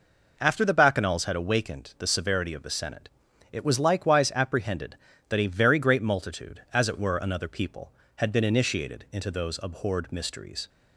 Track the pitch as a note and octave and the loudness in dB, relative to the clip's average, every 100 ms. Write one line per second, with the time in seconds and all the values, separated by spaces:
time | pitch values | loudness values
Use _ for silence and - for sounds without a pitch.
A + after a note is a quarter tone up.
0 | _ _ _ _ C#3+ - G3+ D#3+ C#3+ C3+ | _ _ _ _ 0 2 2 6 6 6
1 | G2 F2 - F2 E2+ A2+ - C#2+ - _ | 0 0 -2 -2 0 0 0 -12 -14 _
2 | F2+ - F2+ F#2+ E2+ D2+ C#2+ - D#2 - | -2 -2 0 0 -2 -8 -8 -6 -6 -10
3 | - _ _ _ _ A2 D3 B2+ D#3+ F#3 | -20 _ _ _ _ -6 0 2 2 2
4 | D#3+ D3 C3+ B2 C3+ C3 G#2+ F#2+ - - | 4 4 4 0 0 0 -2 -6 -6 -12
5 | _ _ _ G#2+ G2+ F2+ A#2 D#3 C3 B2+ | _ _ _ 0 0 4 4 6 4 2
6 | G#2+ F#2+ F2 - - - - A#2+ A2 E2 | 2 -2 -4 -12 -14 -18 -4 0 0 0
7 | G2+ F2 G2 F2+ F2 - F2+ - - _ | -2 0 -2 -4 -6 -4 -6 -6 -18 _
8 | _ - A2 A2+ A2 A#2 B2 F#2+ C2+ A#1+ | _ -4 0 2 2 2 2 -2 -6 -10
9 | - G2+ F#2+ F2+ E2+ E2 F#2 E2 G#2 F#2 | -10 -6 -4 -4 -6 -6 -10 -6 -2 -2
10 | D#2+ F2+ - - G1+ - - _ _ | -4 -8 -8 -10 -14 -14 -14 _ _